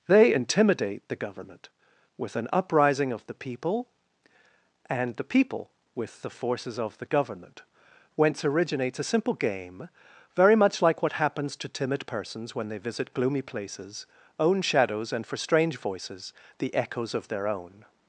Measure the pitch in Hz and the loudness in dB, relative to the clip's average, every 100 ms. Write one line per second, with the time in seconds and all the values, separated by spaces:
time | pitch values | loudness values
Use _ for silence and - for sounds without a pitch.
0 | - 202 214 127 117 185 214 180 104 101 | 8 8 8 6 2 4 4 4 -2 -4
1 | _ 117 107 95 95 87 - _ _ _ | _ -8 -8 -10 -16 -18 -20 _ _ _
2 | _ - 117 120 113 185 185 156 143 135 | _ -10 -4 -4 0 -2 2 4 4 2
3 | 135 113 - 113 135 120 160 226 247 _ | -2 -4 -8 -12 -10 -6 -4 -4 -6 _
4 | _ _ _ _ _ _ _ _ _ 131 | _ _ _ _ _ _ _ _ _ -4
5 | 123 117 - 262 262 107 92 _ _ - | -4 -4 0 2 2 -2 -10 _ _ -8
6 | 107 - 110 - 120 120 131 110 110 - | -8 -8 -14 -6 -4 -4 -4 -6 -6 -8
7 | - 151 127 92 87 - - _ _ _ | 0 0 0 -8 -14 -20 -20 _ _ _
8 | _ - 151 143 151 151 175 143 127 - | _ 2 2 2 0 0 0 -2 -4 -4
9 | 143 233 247 208 123 95 90 92 165 _ | -2 0 0 -2 -2 -2 -10 -14 -18 _
10 | - - _ - 190 220 202 - 170 156 | -20 -20 _ 4 6 6 4 4 2 2
11 | 156 - 147 - 143 - 139 - 135 139 | -2 0 -2 0 -6 -6 -10 -4 -2 -2
12 | - 113 90 113 113 123 107 107 113 - | -4 -8 -6 -10 -8 -6 -6 -6 -8 -6
13 | 127 - 127 139 131 117 101 - 95 107 | -6 -2 0 0 -4 -8 -8 -12 -14 -16
14 | - _ _ - 156 190 180 151 117 107 | -18 _ _ 0 2 2 2 4 4 0
15 | 113 120 113 - - 160 165 131 107 92 | -4 -6 -6 -8 2 2 2 -2 -8 -8
16 | - 95 - _ - _ 139 135 117 - | -12 -16 -18 _ -20 _ -2 -2 -4 -6
17 | 117 117 - 104 101 101 87 98 - _ | -4 -6 -4 -4 -4 -4 -8 -20 -20 _